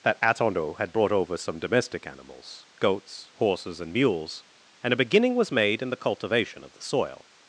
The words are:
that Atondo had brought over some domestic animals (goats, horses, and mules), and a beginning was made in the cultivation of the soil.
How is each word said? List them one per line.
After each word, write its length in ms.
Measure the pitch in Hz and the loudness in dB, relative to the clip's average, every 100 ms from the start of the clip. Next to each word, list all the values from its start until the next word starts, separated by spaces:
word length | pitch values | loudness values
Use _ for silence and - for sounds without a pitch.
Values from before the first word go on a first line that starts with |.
that 180 | 120 107 | 2 2
Atondo 560 | 113 117 117 87 76 87 | 2 4 2 0 -4 -4
had 160 | 101 | -2
brought 180 | 110 101 | 2 4
over 260 | 101 87 87 | 4 0 -4
some 220 | - 82 | -6 -6
domestic 460 | 80 123 - 85 | 0 0 0 -8
animals 640 | 80 67 67 64 - - - - | -10 -16 -18 -20 -18 -20 -20 0
(goats, 520 | 110 98 - - - | 0 0 -6 -20 -20
horses, 440 | - 110 90 98 82 | -2 0 0 -6 -10
and 120 | 82 | -6
mules), 520 | 101 135 85 80 - - _ - _ | 2 2 2 -6 -14 -20 _ -20 _
and 100 | 123 | -2
a 40 | 123 | 0
beginning 380 | 123 196 247 | 4 4 4
was 160 | 247 220 | 2 0
made 300 | 127 104 110 | 2 2 0
in 80 | 127 | -4
the 60 | |
cultivation 680 | 127 127 104 98 120 117 - | -2 -2 -2 0 0 0 -8
of 100 | 69 | -18
the 100 | - | -16
soil. 480 | - 139 78 65 - _ | -4 -2 -2 -6 -20 _